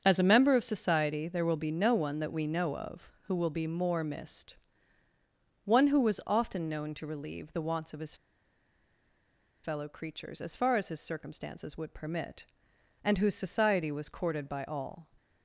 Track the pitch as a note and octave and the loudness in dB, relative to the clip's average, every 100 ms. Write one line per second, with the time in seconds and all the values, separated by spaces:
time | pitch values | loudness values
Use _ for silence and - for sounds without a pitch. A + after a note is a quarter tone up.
0 | G3 F3+ F#3 A3+ C4+ B3+ - G#3 - D#3+ | 6 6 8 8 8 4 2 -2 2 2
1 | D3+ D3+ D#3+ F3 E3+ D#3 D#3 D#3+ G#3 A3+ | 2 0 -4 0 0 0 0 2 2 4
2 | D3 D3+ D#3 D#3+ D3+ E3 E3+ C#3+ - - | 0 -2 -2 -2 -2 0 -2 -4 -8 -10
3 | - _ - F3+ E3+ D#3 D#3+ E3 F3+ E3+ | -18 _ -4 -2 0 -2 -4 -2 0 0
4 | D#3 C#3 B2 - - - _ _ _ _ | -2 -6 -10 -12 -14 -20 _ _ _ _
5 | _ _ _ _ _ _ - A#3 C#4+ C#4+ | _ _ _ _ _ _ 4 6 6 6
6 | A#3 G3+ - G#3 A#3 F3+ D#3+ D#3 D3+ D3+ | 4 0 0 0 0 -4 -4 -4 -6 -8
7 | D3+ D3+ D3+ E3 D3+ E3+ D#3 E3 D#3 D3 | -8 -8 -8 -10 -6 -4 -2 -4 -6 -10
8 | D#3 - _ _ _ _ _ _ _ _ | -10 -12 _ _ _ _ _ _ _ _
9 | _ _ _ _ _ _ - D3+ D3 - | _ _ _ _ _ _ -6 -6 -6 -10
10 | D#3+ - - - E3 - B3+ A#3+ F3+ D#3+ | -10 -10 -10 -8 -8 0 2 2 0 -8
11 | - D#3+ D#3 D#3 D3 - D#3 - D#3 - | -6 -8 -8 -10 -10 -10 -10 -8 -10 -8
12 | D3+ E3+ C#3 - - _ _ _ _ _ | -6 -6 -6 -12 -20 _ _ _ _ _
13 | G3+ G3 G#3 - F3+ - G#3+ F#3+ D#3 D3 | 0 2 2 0 -2 2 4 2 0 -4
14 | D3+ - F3 D3+ C#3 C#3+ - D3 C3+ - | -6 -4 -2 -2 -4 -6 -4 -6 -6 -10
15 | D#3 _ _ _ | -18 _ _ _